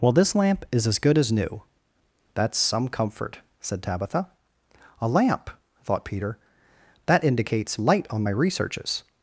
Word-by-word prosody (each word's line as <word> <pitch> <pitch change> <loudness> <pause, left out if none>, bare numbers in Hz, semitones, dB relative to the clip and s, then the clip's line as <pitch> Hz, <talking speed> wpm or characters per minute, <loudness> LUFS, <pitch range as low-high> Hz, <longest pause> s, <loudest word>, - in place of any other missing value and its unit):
"Well, 125 - +6
this 185 - +5
lamp 195 -1 +3
is 120 -2 +2
as 110 -2 +2
good 145 +5 +5
as 140 -7 +4
new. 110 0 -1 0.7
That's - - -1
some 120 +4 +2
comfort," 110 -3 -5 0.2
said - - -5
Tabitha. 100 - -3 0.7
"A - - -1
lamp!" - - +2 0.3
thought - - -1
Peter. 100 +1 -6 0.7
"That 170 0 +5
indicates 115 -6 0
light 170 - +3
on 110 -2 -2
my 105 - 0
researches." 170 - -1
115 Hz, 150 wpm, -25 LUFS, 105-165 Hz, 0.7 s, Well